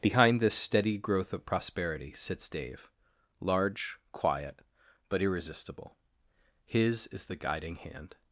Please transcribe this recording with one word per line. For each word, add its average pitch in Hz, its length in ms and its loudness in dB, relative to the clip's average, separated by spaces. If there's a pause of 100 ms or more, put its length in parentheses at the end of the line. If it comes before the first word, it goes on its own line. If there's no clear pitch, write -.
Behind 117 380 6
this 110 160 4
steady 104 420 2
growth 98 340 0
of - 140 -6
prosperity 82 680 -4
sits - 360 -4
Dave, 65 420 -8 (500)
large, 95 580 0 (140)
quiet, 71 480 -2 (480)
but 95 140 0
irresistible. 87 720 -4 (680)
His 113 440 2
is - 180 -8
the 95 100 -8
guiding 78 380 -4
hand. - 400 -12 (180)